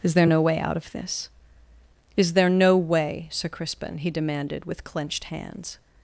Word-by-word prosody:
Is 175 - +3
there 175 0 +7
no 160 -1 +5
way 160 0 +2
out - - -2
of 165 - -8
this? - - -6 0.9
Is 180 -4 +3
there 185 -2 +6
no 185 0 +6
way, 165 -2 0
Sir 170 +2 -3
Crispin?" 160 -1 -7
he 175 +4 -3
demanded 150 -3 -4
with - - -10
clenched 150 -3 -5
hands. - - -10
165 Hz, 180 wpm, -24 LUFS, 155-180 Hz, 0.9 s, there